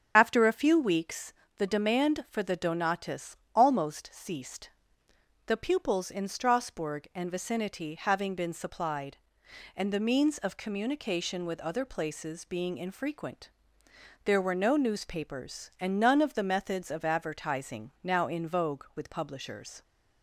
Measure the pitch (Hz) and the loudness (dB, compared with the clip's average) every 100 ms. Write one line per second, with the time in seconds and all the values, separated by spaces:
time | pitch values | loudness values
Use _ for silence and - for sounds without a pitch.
0 | _ 214 226 247 220 - 294 330 240 165 | _ 6 8 6 4 6 4 6 4 0
1 | 165 - - _ _ - 196 208 214 240 | 0 -12 -12 _ _ -4 0 2 2 4
2 | 294 302 - - 190 175 175 170 165 170 | 4 2 -4 -6 -2 0 0 0 0 -2
3 | - 135 - - _ - 269 240 151 - | -6 -10 -12 -20 _ 6 6 6 0 -4
4 | - - - 156 127 - - _ _ _ | -16 -16 -8 -8 -8 -16 -18 _ _ _
5 | _ _ _ _ - 226 - 370 - 190 | _ _ _ _ -4 -2 2 0 2 0
6 | 180 202 196 - 254 240 - - 151 147 | -2 -6 -6 -2 2 2 0 -6 -4 -4
7 | - 185 175 180 - 233 208 - 156 160 | -8 -8 -6 -6 -4 -2 -4 -6 -10 -4
8 | 214 196 196 185 170 165 175 - 165 147 | 0 0 0 -2 -4 -4 -10 -4 -4 -4
9 | 139 - _ _ _ - - - 196 202 | -6 -14 _ _ _ -20 -16 -4 -2 0
10 | 220 262 302 294 190 - - 196 220 294 | 2 4 4 2 -6 -6 -6 -4 -4 -4
11 | - 175 - 180 175 165 160 190 262 - | -2 -2 -2 -4 -4 -4 -4 -4 -4 -4
12 | 156 147 160 165 - 175 180 175 180 - | -4 -4 -10 -10 -6 -4 -2 -4 -8 -6
13 | 277 294 135 - - _ _ _ _ - | -6 -4 -10 -10 -20 _ _ _ _ -20
14 | - - - 202 185 180 208 302 254 208 | -20 -6 2 4 4 2 4 4 2 0
15 | - 170 151 135 131 - - _ 185 196 | -4 -6 -6 -8 -10 -14 -16 _ -2 4
16 | 233 285 302 - 190 190 - 190 - 156 | 6 6 4 2 0 -2 -2 -6 -4 -4
17 | 160 160 160 151 156 135 135 110 110 _ | 0 0 -2 -8 -4 -4 -4 -12 -12 _
18 | 180 180 139 170 165 180 160 143 - - | -2 0 0 -2 -2 0 0 -4 -10 -12
19 | - - 147 135 - 104 104 - _ _ | -10 -8 -8 -8 -10 -12 -14 -20 _ _
20 | _ _ | _ _